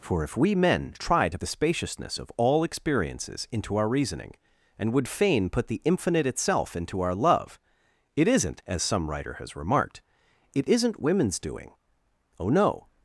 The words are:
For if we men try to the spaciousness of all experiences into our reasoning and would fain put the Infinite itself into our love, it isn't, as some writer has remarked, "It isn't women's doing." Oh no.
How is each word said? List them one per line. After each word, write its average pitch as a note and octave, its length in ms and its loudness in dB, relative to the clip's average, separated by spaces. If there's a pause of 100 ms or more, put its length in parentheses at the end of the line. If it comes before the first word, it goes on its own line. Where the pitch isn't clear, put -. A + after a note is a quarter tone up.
For - 220 -2
if D3+ 120 -8
we F#3 200 2
men C#3 420 2
try D3+ 320 2
to E2+ 120 -4
the F2+ 60 -6
spaciousness - 720 -4
of B1+ 180 -12
all C#3 260 2
experiences G#2 880 -4
into G#2 260 -4
our G#2+ 120 2
reasoning - 480 -2 (420)
and A2 140 0
would B2+ 160 2
fain C3 400 2
put A#2+ 200 -2
the A2 160 -4
Infinite E3+ 420 2
itself C3 500 -2
into F2 240 -4
our F2+ 140 0
love, B2 440 2 (560)
it E3 140 4
isn't, D3 380 2
as F2+ 160 -2
some E2+ 260 0
writer C#2 260 -6
has - 220 -14
remarked, F2 460 -2 (500)
"It C3+ 160 -2
isn't A#3 320 2
women's D3 380 2
doing." - 340 -10 (680)
Oh F2+ 120 0
no. F#3 380 2 (160)